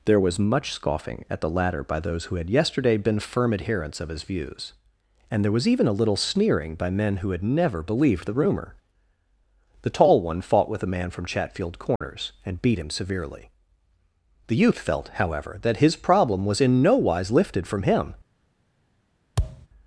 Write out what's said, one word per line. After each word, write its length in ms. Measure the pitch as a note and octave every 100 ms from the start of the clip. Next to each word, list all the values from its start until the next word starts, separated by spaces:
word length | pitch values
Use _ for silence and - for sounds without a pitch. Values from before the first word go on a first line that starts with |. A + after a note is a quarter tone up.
There 140 | - G#2
was 200 | F#2 F2
much 340 | G#2 C3+ -
scoffing 520 | - D2 D2+ - A#1 -
at 120 | -
the 80 | D#2+
latter 340 | F2 F2+ D#2+
by 160 | C2+ D#2
those 260 | F2 E2+
who 100 | -
had 140 | F2+ E2+
yesterday 480 | B2 - - B2+ A2
been 220 | A2+ G#2+
firm 340 | - - B2
adherents 460 | G#2 - G#2 D2+ -
of 100 | E2
his 140 | D#2
views, 500 | - F#2+ C2+ - - _ _ _ _ _ _
and 140 | G#2+
there 80 | G#2
was 160 | A2+ F3+
even 200 | B3 B2
a 60 |
little 220 | G2+ A2
sneering 600 | G2 - F#3+ G#3+ G2+ D#2
by 140 | D#2+ F2+
men 280 | F#2+ G#2+ G2
who 140 | G2
had 120 | F2
never 400 | G2+ D3 E3+ E2+
believed 420 | D#2+ A2+ D3+ F2
the 80 | -
rumor. 420 | A2+ C#3+ G#2+ - - _ _ _ _ _ _ _ _ _ _
The 80 | -
tall 300 | - F#3+ C#3+
one 200 | E2+ E2+
fought 280 | - G#2+ -
with 120 | G#2+
a 120 | G2
man 180 | F#2 F2+
from 160 | - F2
Chatfield 500 | G#2 D#2+ - F2 -
Corners 560 | - B2 C#2+ D2+ - _
and 160 | G2+ F2+
beat 180 | B2 G2
him 120 | D2+
severely. 600 | - F#2+ F#2+ D#2 - - _ _ _ _ _ _ _ _ _ -
The 80 |
youth 240 | A#2 A#3 -
felt, 300 | - C#2+ -
however, 440 | - F2+ D2+ - F#2
that 140 | A#2 A2+
his 180 | D3+ -
problem 480 | - F#3+ D3 F#2+
was 160 | G2 G2+
in 200 | C3 B2+
no 160 | D#3 C4
wise 340 | A#2 E2+ F#2+
lifted 360 | C3 G3+ G2 E2+
from 160 | G2+
him. 320 | A2+ G#3 D#2 - _ _ _ _ _ _ _ _ _ _ _ - - - - -